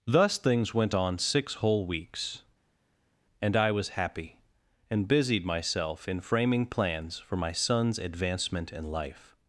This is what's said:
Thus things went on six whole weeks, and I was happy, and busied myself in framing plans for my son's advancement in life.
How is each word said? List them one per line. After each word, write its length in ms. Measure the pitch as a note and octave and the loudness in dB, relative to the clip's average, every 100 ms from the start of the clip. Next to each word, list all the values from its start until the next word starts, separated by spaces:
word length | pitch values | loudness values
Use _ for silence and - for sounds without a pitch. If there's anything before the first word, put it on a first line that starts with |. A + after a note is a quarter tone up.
Thus 340 | - C#3+ G3+ - | 4 4 4 2
things 340 | C3+ A#2+ G#2+ | 2 2 2
went 220 | A2+ G#2+ | 2 2
on 240 | G2 F#2 F2+ | 2 0 0
six 380 | - C#3+ C3+ - | 0 0 -2 -2
whole 300 | A2 G#2+ F2+ | 2 2 0
weeks, 580 | E2 E2+ - - - _ _ _ _ _ _ _ _ _ _ | -4 -6 -10 -10 -10 _ _ _ _ _ _ _ _ _ _
and 140 | G#2 A2 | 0 2
I 160 | A2 | 2
was 280 | G#2 G2 - | 2 -2 -4
happy, 400 | F2 - D#2+ - _ _ _ _ _ | -4 -4 -12 -18 _ _ _ _ _
and 200 | G#2+ G2 | -2 4
busied 360 | D3 B2+ G#2+ | 4 4 0
myself 640 | F2 E2+ - F#2+ D#2+ E2 - | 0 -2 -2 -2 -2 -4 -6
in 120 | F#2 | -6
framing 480 | - A#2 A#2+ A#2+ B2 | 0 0 2 0 0
plans 500 | - F#2+ D#2+ E2 - | 0 0 -2 -6 -12
for 180 | - F#2 | -4 -2
my 160 | E2 | -2
son's 460 | E2+ - A#2 A#2 A2 | -2 0 2 2 -2
advancement 760 | F2+ D#2+ F#2 F#2 - F2+ E2+ | -6 -2 -2 -2 -2 -4 -4
in 120 | - | -8
life. 500 | D#2 D#2 D2 - - _ | -6 -4 -6 -10 -20 _